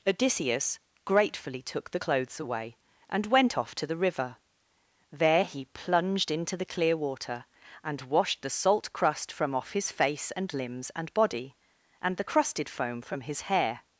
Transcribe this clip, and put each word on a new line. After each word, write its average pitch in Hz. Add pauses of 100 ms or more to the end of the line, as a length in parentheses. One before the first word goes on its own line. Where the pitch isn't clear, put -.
Odysseus 175 (260)
gratefully 190
took -
the 180
clothes 135
away, 117 (320)
and 202
went 254
off 120
to -
the 160
river. 147 (760)
There 160
he 139
plunged 180
into 170
the 180
clear 165
water, 135 (360)
and 143
washed 151
the 135
salt -
crust -
from 139
off -
his 202
face 143
and 190
limbs 127
and 160
body, 135 (440)
and 180
the -
crusted -
foam 120
from 135
his 143
hair. 127 (140)